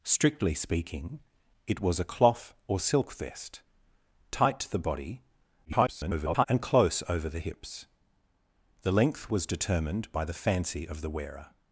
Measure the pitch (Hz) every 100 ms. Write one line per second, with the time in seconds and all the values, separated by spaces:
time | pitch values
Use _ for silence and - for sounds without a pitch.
0 | - - 151 - 90 78 - 85 82 73
1 | 80 147 _ _ _ _ - 107 95 87
2 | 87 - 120 120 - - - 95 - 143
3 | - - 64 - - - _ _ _ _
4 | _ _ _ - 135 135 - 95 80 71
5 | 71 127 _ _ _ _ - 80 123 -
6 | 80 80 73 85 123 123 - 131 90 -
7 | - 85 78 78 80 - - - - _
8 | _ _ _ _ _ _ _ _ 95 98
9 | 135 - - 107 - 87 - 87 76 101
10 | - 80 78 80 110 92 85 76 80 76
11 | 80 78 71 71 71 _ _